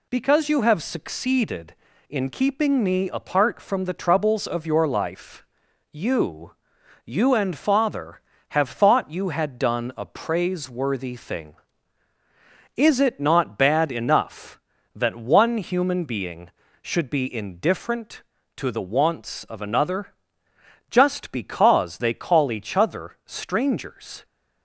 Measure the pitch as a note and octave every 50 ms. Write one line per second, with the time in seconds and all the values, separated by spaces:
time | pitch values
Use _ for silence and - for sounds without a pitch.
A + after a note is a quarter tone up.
0 | _ _ - B3+ B3 - C#4+ D#4+ D4+ - D4+ C#4+ G#3 A#3 G#3+ E3+ - - - D#3+
1 | _ - - - - B3+ C4 C4 A3+ - G2+ E2+ E2 E2 - _ _ _ _ _
2 | _ _ C#3+ C#3 C3 C3 - - B3+ C4+ - - D4+ C#4+ C#4 C4 G#3+ F#3 F#3 F#3
3 | F#3+ - - A2+ _ - - F#3 G#3 B3 - - - - G3 F#3+ F#3 F3 F3+ -
4 | - F3 F3+ G3 F#3 G#3+ A3 G3+ - - - E3+ D3+ D#3+ D3+ D#3+ E3 D3 B2 G#2
5 | F#2+ F2 F#2 - - - - - _ _ _ _ _ _ _ _ _ _ - D3
6 | E3+ A#3 C4 B3 D3+ F#2 D#2 D#2 E2 - _ _ _ _ _ _ _ _ - _
7 | _ - A#2+ E3 A#3 C4+ C4 A3 G3+ F#3+ D#3+ - - G3+ G3 G#3+ A3+ G#3+ C3 F#2
8 | D#2+ E2 F#2 - _ _ _ _ _ _ - D3 C#3+ - - - G#3 G3 A#3 B3+
9 | - - D3+ F3+ G3 F3+ C3+ D#3 D#3+ D3 B2+ A#2+ C3+ A#2+ A#2+ A#2+ A#2+ B2 - -
10 | G2+ - _ - - - D#3+ F3 F3 F#3 F#3+ E3 C3+ C3 B2 A#2+ C3+ C#3 C#3 B2
11 | C3+ B2+ B2 A#2 - - G2+ E2+ D#2 D#2 D#2 _ _ _ _ _ _ _ _ _
12 | _ _ _ _ _ _ _ _ _ _ _ - _ _ _ - C#4 D#4+ C#4 A#3
13 | C#4 B3+ - - C#3+ C#3+ E3 E3+ - A2 A2 - C3+ C#3 D#3 D#3+ E3 D3+ B2 A#2
14 | A#2 B2+ D#3 C3 F2 - - - - - - _ _ _ _ _ _ _ _ G#2+
15 | A#2+ A#2 F#2 A#2 A2 A#2+ D3 F#3+ A3+ A#3 A#3 A3+ F3+ - F#3 F3+ F3+ F#3 F3+ F3+
16 | E3 B2+ A#2 G2+ F#2 F2 E2+ E2 F2+ F2 _ _ _ _ _ _ _ - - F3
17 | D3+ A#2+ - C3+ C3 C3 - A2+ G2+ G2 F2+ F2 - D#3+ F#3 - - - A#3 A#3
18 | A3 _ - - _ _ _ _ _ _ _ - - C3 G2+ A2 F#2+ F2+ G#2 C3
19 | D3 E3 E3 A2+ A2 - - - - _ A2+ G2 G#2 G2+ A2 B2 D3+ D3+ F#3 G3
20 | G3 - _ _ _ _ _ _ _ _ _ _ _ - - _ _ _ - A#3+
21 | C4+ D4 - - - - - B2+ G#2+ - - - F#3+ A#3 G3+ A#2+ F#2 E2+ - -
22 | A#2+ A#2 A2+ _ - - F3+ D#3+ D3 B2+ A#2 G#2+ - - - F#3+ A3 F#3 B2+ F#2
23 | E2 E2+ - _ _ - - - - - F3+ G#3 C4 C#4+ A#3 C#3+ - D#2+ _ _
24 | - - - - - _ _ _ _ _ _ _